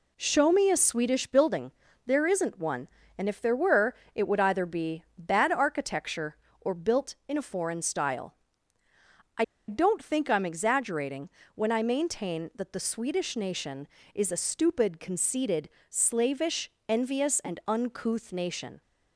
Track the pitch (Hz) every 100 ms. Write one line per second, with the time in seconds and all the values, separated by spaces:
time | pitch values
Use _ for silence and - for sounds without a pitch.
0 | _ _ - 302 294 381 392 359 - 233
1 | 240 262 - 262 302 180 127 _ _ _
2 | - 277 320 381 285 - 160 127 143 _
3 | _ - 196 196 233 247 381 240 220 -
4 | - - 180 202 196 190 180 170 160 160
5 | _ - 165 196 294 - 269 - - 165
6 | - - 151 - _ _ - 175 175 247
7 | 262 - - 294 - 185 165 170 - -
8 | 143 127 - _ _ _ _ _ _ _
9 | _ _ _ - 226 _ - 208 359 415
10 | - 302 285 208 185 160 214 269 240 160
11 | 139 135 147 _ - - 214 226 226 254
12 | 339 - 190 160 165 - 190 185 - -
13 | 240 370 - 240 190 175 147 135 143 _
14 | - - 202 175 - - 330 - 214 165
15 | - 175 - 254 254 160 151 _ _ -
16 | - 233 240 277 320 - - _ - 226
17 | 254 277 285 - - 170 - 220 240 -
18 | 226 226 - 180 175 - 123 143 _ _
19 | _